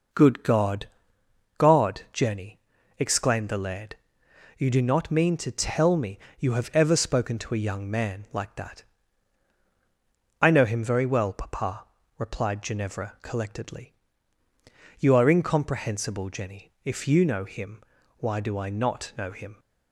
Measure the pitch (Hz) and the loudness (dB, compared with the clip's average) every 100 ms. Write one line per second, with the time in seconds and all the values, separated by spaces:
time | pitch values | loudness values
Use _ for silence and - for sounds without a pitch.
0 | _ - 147 - - 113 101 101 - _ | _ 6 6 6 0 2 2 -4 -10 _
1 | _ _ _ _ _ _ 151 160 104 98 | _ _ _ _ _ _ 6 6 4 -4
2 | - - 123 101 98 _ _ _ _ _ | -14 -2 -2 -2 -12 _ _ _ _ _
3 | 131 - 135 113 104 104 95 92 107 - | -2 0 0 0 -2 -4 -4 -8 -12 -20
4 | _ _ _ _ - _ 135 131 123 147 | _ _ _ _ -20 _ 0 2 2 0
5 | - 156 170 165 127 - - - 165 170 | 2 0 2 0 -6 -4 -4 2 2 2
6 | 107 101 - _ 135 120 117 156 156 165 | -2 -10 -20 _ -2 -2 0 2 4 2
7 | - 131 117 117 - 113 104 98 98 113 | 2 0 0 -6 -4 -4 -4 -4 -4 -4
8 | 110 95 104 104 104 - 95 - _ _ | -4 -6 -10 -8 -8 -10 -14 -16 _ _
9 | _ _ _ _ _ _ _ _ _ _ | _ _ _ _ _ _ _ _ _ _
10 | _ _ _ _ 160 156 117 117 113 123 | _ _ _ _ 6 6 4 0 0 0
11 | 127 127 101 - - - 98 101 - _ | 2 0 0 -4 -10 -4 -6 -6 -18 _
12 | _ _ 113 - 110 104 - 104 98 - | _ _ -8 -2 -2 -2 -6 -4 -4 -6
13 | - - - 120 107 - - - 123 _ | -10 -12 -8 -6 -6 -10 -14 -14 -18 _
14 | _ _ _ _ _ _ _ _ - _ | _ _ _ _ _ _ _ _ -20 _
15 | 139 127 123 175 160 156 139 131 - 104 | 4 6 6 4 2 0 0 -6 -6 -6
16 | - 101 95 - 95 101 _ _ 143 - | -6 -6 -8 -10 -12 -14 _ _ -8 -6
17 | - 156 180 101 95 - 98 110 _ _ | 2 2 4 -2 -6 -12 -12 -14 _ _
18 | _ _ 117 107 107 101 98 104 123 - | _ _ -4 -2 -4 -4 -4 -2 -2 -4
19 | - - 95 - 101 107 _ _ _ | -12 -10 -10 -10 -16 -18 _ _ _